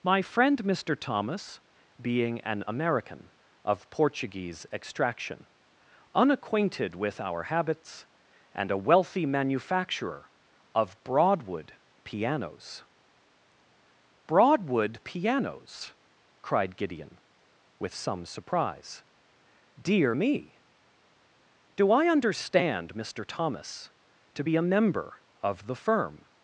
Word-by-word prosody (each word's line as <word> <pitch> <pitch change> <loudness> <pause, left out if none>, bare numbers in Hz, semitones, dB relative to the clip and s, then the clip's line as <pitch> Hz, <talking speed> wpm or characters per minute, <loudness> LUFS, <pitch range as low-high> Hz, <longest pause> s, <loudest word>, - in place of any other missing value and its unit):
My 190 +1 +4
friend 245 +2 +3
Mister 180 -5 0
Thomas, 100 -5 -4 0.4
being 120 -1 0
an 105 -2 -4
American 155 +10 -2 0.3
of 105 -1 -2
Portuguese 95 - -2
extraction, - - -4 0.7
unacquainted 220 - +3
with 105 +2 -3
our 85 -3 -4
habits, 160 0 -3 0.5
and - - -2
a 100 - +2
wealthy 175 - +4
manufacturer 140 +6 -1 0.4
of 110 -4 +1
Broadwood 180 +10 +2 0.3
pianos' - - -5 1.4
'Broadwood 120 - +4
pianos?' 230 +8 -3 0.5
cried 95 -1 -1
Gideon, - - -8 0.6
with - - -6
some 85 - -5
surprise. - - -4 0.8
'Dear 170 - +4
me, 265 - 0 1.2
do 200 0 +5
I 260 +9 +7
understand 180 - +2
Mister 110 0 -8
Thomas - - -5 0.4
to 145 - -4
be 160 +2 +2
a 170 +2 +2
member 200 -2 +2 0.2
of 100 0 -3
the 130 - -5
firm? 120 - 0
155 Hz, 95 wpm, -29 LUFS, -, 1.4 s, I